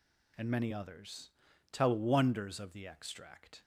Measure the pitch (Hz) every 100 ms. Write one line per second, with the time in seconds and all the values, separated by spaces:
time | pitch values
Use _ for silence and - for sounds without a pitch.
0 | _ _ _ - 117 120 117 107 98 87
1 | 101 - - _ _ _ _ - 135 110
2 | 113 139 131 113 101 92 101 98 95 85
3 | - - 87 64 - -